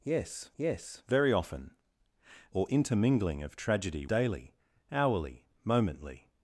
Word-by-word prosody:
Yes - - -3
yes, - - -4
very 135 0 +5
often. 65 - -3 0.8
Or 95 0 0
intermingling 120 - +3
of 75 - -10
tragedy 95 -10 -2
daily, 110 - -1 0.4
hourly, 80 - 0 0.2
momently. 75 - -1
100 Hz, 105 wpm, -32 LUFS, 75-125 Hz, 0.8 s, very